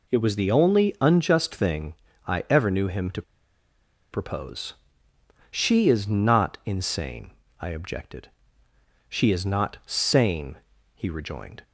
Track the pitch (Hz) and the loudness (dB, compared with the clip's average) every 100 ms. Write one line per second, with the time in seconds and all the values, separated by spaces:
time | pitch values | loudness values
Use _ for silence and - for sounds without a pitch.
0 | _ 120 110 101 95 123 175 202 208 - | _ 0 0 0 2 4 4 4 2 2
1 | 143 175 160 165 - - 95 78 76 - | 4 4 4 0 0 -2 -2 -2 -6 -14
2 | _ _ - 90 - 147 110 95 98 95 | _ _ -6 -4 2 2 4 0 -2 -2
3 | 90 - - _ _ _ _ _ _ _ | -4 -6 -12 _ _ _ _ _ _ _
4 | _ - - 76 67 - - - _ _ | _ -8 -6 -10 -10 -12 -14 -16 _ _
5 | _ _ _ _ _ - - 226 202 113 | _ _ _ _ _ -6 2 4 6 4
6 | 101 101 107 113 92 - - 98 - - | 2 2 4 4 2 -4 -6 -4 -4 -6
7 | 71 58 53 _ _ _ 87 80 87 - | -8 -10 -16 _ _ _ -8 -8 -8 -10
8 | - - - _ _ _ _ _ _ _ | -10 -18 -18 _ _ _ _ _ _ _
9 | _ - 117 90 95 98 104 - - - | _ 0 2 2 0 -2 -2 -6 -10 -6
10 | - 143 113 82 69 - _ _ _ _ | 0 2 2 -2 -8 -14 _ _ _ _
11 | 98 80 - 67 50 113 _ | -8 -6 -10 -12 -14 -20 _